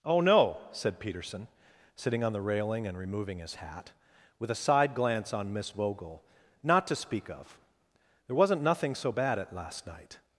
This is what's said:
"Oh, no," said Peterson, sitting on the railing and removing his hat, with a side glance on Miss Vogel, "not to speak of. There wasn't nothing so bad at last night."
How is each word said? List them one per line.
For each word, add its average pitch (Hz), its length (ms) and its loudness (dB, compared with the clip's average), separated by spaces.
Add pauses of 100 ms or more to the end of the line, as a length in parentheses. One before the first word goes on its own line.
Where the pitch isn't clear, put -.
"Oh, 170 180 4
no," 175 360 6 (140)
said - 280 -2
Peterson, 95 480 -8 (480)
sitting 117 280 0
on 113 100 0
the 104 80 -2
railing 104 460 0
and 90 100 -6
removing 95 420 -6
his 82 160 -12
hat, 78 360 -14 (480)
with 113 100 -6
a 113 60 0
side 139 400 4
glance 117 380 0
on 101 200 -4
Miss 104 160 -4
Vogel, 98 540 -4 (400)
"not 180 240 2
to 156 80 0
speak - 340 -6
of. - 300 -14 (680)
There 127 80 -4
wasn't 185 260 4
nothing 151 340 2
so - 160 -2
bad 123 300 0
at 92 140 -8
last 85 320 -10
night." 82 340 -16 (180)